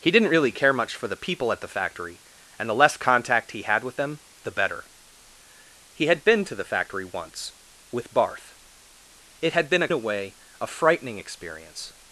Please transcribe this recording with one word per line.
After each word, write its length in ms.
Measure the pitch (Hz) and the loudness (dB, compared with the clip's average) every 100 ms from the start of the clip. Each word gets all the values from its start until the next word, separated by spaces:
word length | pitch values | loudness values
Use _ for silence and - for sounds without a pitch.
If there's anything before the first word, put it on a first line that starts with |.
He 80 | - | 6
didn't 200 | 208 202 | 4 6
really 220 | 160 135 | 4 2
care 220 | - 139 | 4 2
much 220 | 131 110 | 2 -2
for 120 | - 113 | -6 -6
the 80 | |
people 360 | 95 - 180 120 | -6 -6 -2 -2
at 100 | 101 | -2
the 60 | 98 | -4
factory 560 | 101 90 - 87 87 - - - - | -4 -4 -6 -12 -14 -20 -20 -20 -8
and 100 | 113 | -2
the 60 | |
less 240 | 110 147 - | 4 4 4
contact 540 | - 123 120 117 - | 2 2 2 -2 0
he 100 | 110 | -10
had 220 | 98 107 | -2 -2
with 140 | 127 - | -2 -6
them, 220 | 143 147 - - | -8 -8 -18 -12
the 80 | 117 | -8
better. 360 | 95 95 85 - - - - - - - - - - - | -2 -2 -4 -14 -20 -20 -20 -20 -20 -20 -20 -20 -20 -20
He 140 | - 151 | -2 2
had 160 | 143 | 4
been 200 | 208 226 | 4 2
to 100 | 196 | 0
the 100 | 104 | -8
factory 400 | 92 98 90 98 | -4 -4 -4 -6
once, 480 | 92 90 80 - - - - - - | -8 -10 -10 -12 -14 -16 -20 -20 -10
with 200 | 120 - | -8 -2
Barth; 440 | 131 92 - - - - - - - - - - - | 0 0 -4 -18 -20 -20 -20 -20 -20 -20 -20 -20 -4
it 100 | 165 | -2
had 160 | 170 151 | 0 2
been 140 | 180 | 0
a 40 | 165 | 2
a 60 | 156 | 0
way, 400 | 110 104 98 - - - | -2 -4 -6 -12 -20 -10
a 40 | 113 | -10
frightening 520 | - 160 165 127 104 | 2 4 4 -2 -10
experience. 760 | - - 85 78 80 - - - - | -12 -14 -14 -14 -16 -16 -16 -18 -20